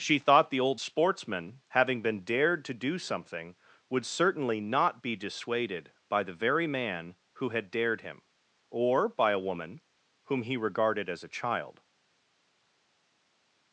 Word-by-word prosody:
She 155 - +5
thought 145 +3 +7
the 130 -3 +1
old 135 -4 0
sportsman, 120 - -1
having 130 -2 +4
been 110 -2 -1
dared 145 - +2
to 135 - -6
do 130 +9 -3
something, 85 - -7 0.3
would 130 -2 -1
certainly 140 - +1
not 110 +12 +2
be 115 -4 -3
dissuaded 120 +4 -4 0.2
by 105 0 +2
the 95 - -10
very 165 - +2
man 95 - -4 0.2
who 130 - -4
had 115 -4 -3
dared 115 +2 0
him - - -13 0.5
or 125 - +3
by 110 - +3
a 95 -1 -1
woman 85 -4 -7 0.5
whom 135 -3 -1
he 130 +4 -3
regarded 110 -2 0
as - - -7
a - - -14
child. - - -4
120 Hz, 150 wpm, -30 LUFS, 105-135 Hz, 0.5 s, thought